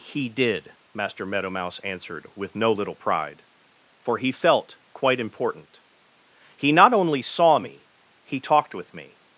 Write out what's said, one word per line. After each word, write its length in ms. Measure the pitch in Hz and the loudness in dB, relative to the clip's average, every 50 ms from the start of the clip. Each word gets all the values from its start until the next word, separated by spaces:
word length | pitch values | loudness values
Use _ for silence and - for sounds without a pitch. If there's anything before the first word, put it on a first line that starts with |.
"He 280 | - - - 147 135 117 | -20 -10 -8 -6 -6 -6
did," 440 | 110 135 127 117 101 80 - - - _ _ _ _ | -2 0 0 0 0 -2 -6 -14 -20 _ _ _ _
Master 320 | 107 101 - - - 98 | -8 -8 -8 -6 -8 -8
Meadow 260 | 95 101 98 95 95 | -4 -4 -4 -4 -4
Mouse 280 | 92 92 90 90 - - | -6 -6 -8 -8 -10 -10
answered 480 | - 98 95 90 - - 87 76 - - _ | -10 -10 -10 -10 -10 -12 -14 -14 -14 -16 _
with 200 | 101 98 92 _ | -10 -10 -8 _
no 180 | 104 113 113 | -2 0 0
little 240 | 110 98 101 92 82 | 0 0 -4 -6 -8
pride, 480 | _ - 107 92 82 76 73 76 - _ _ _ _ _ _ _ _ _ _ _ _ | _ -2 -2 -2 -2 -2 -6 -12 -18 _ _ _ _ _ _ _ _ _ _ _ _
for 180 | _ 127 117 | _ -4 -4
he 140 | 107 123 131 | -2 -2 -4
felt 460 | 131 - - 170 147 113 - - - _ _ _ _ | -4 2 2 2 2 2 0 -6 -20 _ _ _ _
quite 260 | - - 131 127 123 | -2 0 0 0 0
important. 600 | 117 107 - - 127 113 - 80 76 _ - _ _ _ _ _ _ _ _ _ _ _ _ _ _ _ _ | -4 -8 -6 -4 -4 -4 -4 -8 -18 _ -20 _ _ _ _ _ _ _ _ _ _ _ _ _ _ _ _
"He 160 | _ - 143 | _ 0 2
not 220 | 151 170 196 247 247 | 6 6 6 6 6
only 280 | 208 180 165 147 131 | 4 2 2 0 -2
saw 380 | 117 - - - 170 165 151 123 | -4 -6 0 4 6 6 6 4
me. 300 | 92 - 69 69 _ _ _ _ _ _ _ _ _ | 2 -4 -14 -18 _ _ _ _ _ _ _ _ _
He 160 | - 143 135 | -10 -8 -8
talked 340 | - - 156 147 143 - - | 0 2 2 2 2 0 -12
with 200 | 95 85 - - | -12 -12 -12 -16
me." 260 | 85 69 65 _ _ _ _ _ | -20 -20 -20 _ _ _ _ _